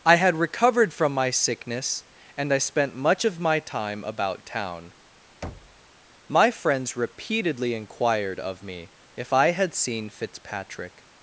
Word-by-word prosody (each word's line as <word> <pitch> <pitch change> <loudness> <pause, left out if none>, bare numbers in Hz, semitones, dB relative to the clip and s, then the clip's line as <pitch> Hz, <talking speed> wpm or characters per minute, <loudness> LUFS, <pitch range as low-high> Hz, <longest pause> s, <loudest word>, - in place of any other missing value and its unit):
I 165 +1 +10
had 180 0 +4
recovered 225 +4 +3
from 150 -4 +1
my 130 -1 +1
sickness, 125 0 0 0.3
and 140 0 -3
I 135 - +5
spent 140 0 0
much 165 - +2
of 195 -7 -1
my 160 -2 +2
time 105 -6 -6
about 100 -4 -4
town. 85 -6 -8 1.3
My 235 - +6
friends 130 - -1
repeatedly 125 - -2
inquired 105 -2 -2
of 95 0 -7
me 90 -4 -12 0.2
if 125 +2 -6
I 135 +5 +6
had 180 -2 0
seen 110 -3 -1
Fitzpatrick. 100 - -10
130 Hz, 140 wpm, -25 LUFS, 110-165 Hz, 1.3 s, I